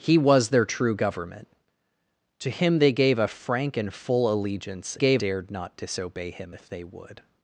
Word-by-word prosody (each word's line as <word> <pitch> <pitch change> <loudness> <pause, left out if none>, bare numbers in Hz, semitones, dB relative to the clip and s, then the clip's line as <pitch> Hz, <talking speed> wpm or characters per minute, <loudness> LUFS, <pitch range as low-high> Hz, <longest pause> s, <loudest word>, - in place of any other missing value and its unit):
He 160 +1 +5
was 135 -6 +5
their 120 -4 +4
true 115 +2 -1
government; 95 -4 -5 0.9
to 135 - -5
him 170 +4 +1
they 145 -1 +6
gave 135 -1 +3
a 105 - +2
frank 130 +5 -4
and 105 -4 -4
full 125 -4 0
allegiance, 100 -2 -6
gave 135 -3 +3
dared 95 -2 -4
not 90 -3 -10
disobey 90 -1 -8
him - - -15
if - - -20
they 85 - -11
would. 85 - -19
110 Hz, 175 wpm, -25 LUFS, 95-135 Hz, 0.9 s, they